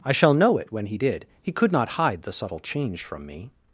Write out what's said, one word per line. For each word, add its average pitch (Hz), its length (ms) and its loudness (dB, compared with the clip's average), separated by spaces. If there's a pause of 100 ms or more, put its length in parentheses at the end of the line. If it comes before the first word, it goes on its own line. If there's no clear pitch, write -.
I 131 80 -2
shall 147 220 6
know 180 240 4
it - 140 -6
when 107 160 -4
he 104 100 -6
did; 107 300 -2 (160)
he - 100 -6
could 220 200 2
not 151 180 2
hide 113 340 -2
the - 80 -8
subtle 87 280 -4
change 113 440 -6
from 71 220 -12
me. 78 260 -14 (220)